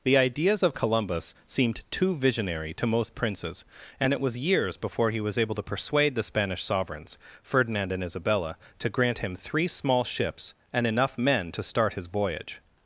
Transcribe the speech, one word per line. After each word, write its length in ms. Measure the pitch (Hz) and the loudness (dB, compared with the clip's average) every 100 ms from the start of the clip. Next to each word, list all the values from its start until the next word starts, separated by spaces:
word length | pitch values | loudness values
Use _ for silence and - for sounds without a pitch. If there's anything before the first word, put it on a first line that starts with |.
The 140 | 131 135 | 6 4
ideas 460 | 131 135 175 208 | 4 2 2 4
of 100 | 180 | 2
Columbus 640 | - 117 113 98 85 - - | 2 2 2 2 -2 -2 -8
seemed 380 | - - 120 - - | -4 2 2 0 -6
too 240 | - 185 | 0 0
visionary 580 | 160 131 120 95 80 78 | 4 2 2 -2 -2 -6
to 140 | 80 117 | -2 0
most 260 | 113 113 | 0 -2
princes, 520 | - 113 98 85 - - - - - | -2 -2 0 -2 -6 -10 -20 -20 -2
and 140 | 131 | 0
it 80 | 139 | 2
was 140 | 135 | 0
years 400 | 117 151 185 98 | -2 0 0 0
before 360 | - 107 - 113 | -2 -4 0 0
he 100 | 110 | 2
was 160 | 107 104 | -2 0
able 160 | 110 | 0
to 100 | 107 | -2
persuade 520 | - 101 - 147 147 | -4 -4 0 2 2
the 80 | 120 | 0
Spanish 400 | - 113 98 90 | -2 0 0 -2
sovereigns, 560 | - 101 87 76 76 - - - | -2 -2 -2 -8 -10 -14 -16 -20
Ferdinand 480 | - 135 117 107 95 | 0 2 2 0 -2
and 120 | 92 | -2
Isabella, 540 | 90 90 85 104 82 - - - | -2 -2 0 0 0 -8 -18 -6
to 100 | 120 | -2
grant 300 | - 123 117 | 2 0 0
him 160 | 101 | -4
three 320 | 92 - 156 175 | -6 -4 -2 -2
small 360 | - 135 127 | -2 2 2
ships 520 | - - 92 - - - _ | 0 -2 -2 -2 -8 -8 _
and 140 | 123 117 | 0 2
enough 320 | 113 131 - | 2 0 2
men 320 | 127 123 87 | 2 2 -2
to 100 | 82 | -6
start 320 | 95 - 107 | -4 0 0
his 140 | - 87 | -2 -4
voyage. 540 | 101 101 78 - - _ _ | -2 -2 -2 -8 -16 _ _